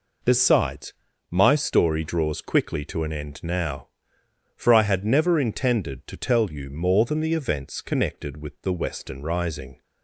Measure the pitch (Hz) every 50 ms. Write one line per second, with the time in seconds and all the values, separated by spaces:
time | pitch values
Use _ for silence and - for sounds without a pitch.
0 | _ _ _ _ _ 131 127 - - - 160 127 87 67 69 69 - - _ _
1 | _ _ _ _ _ _ 85 87 98 117 147 143 - - - 107 87 80 78 80
2 | 80 - - 82 80 78 76 - - - - 139 - - - 76 73 - - 85
3 | 78 78 78 76 76 73 69 - - 82 87 90 85 76 69 65 - _ _ _
4 | _ _ _ _ _ _ _ _ _ _ _ _ - 120 117 110 107 104 101 95
5 | 98 107 123 147 156 180 175 156 135 117 - - - 127 120 110 87 76 69 62
6 | _ - - - - - 123 117 113 90 76 71 69 69 69 78 85 90 92 101
7 | 117 - 151 156 156 160 165 160 135 - 78 69 67 - - - - - - 135
8 | 104 76 - _ - 73 69 76 76 73 - _ _ 95 92 85 80 67 - -
9 | - - 65 65 69 80 85 87 87 85 76 73 67 65 65 _ _ _ _ _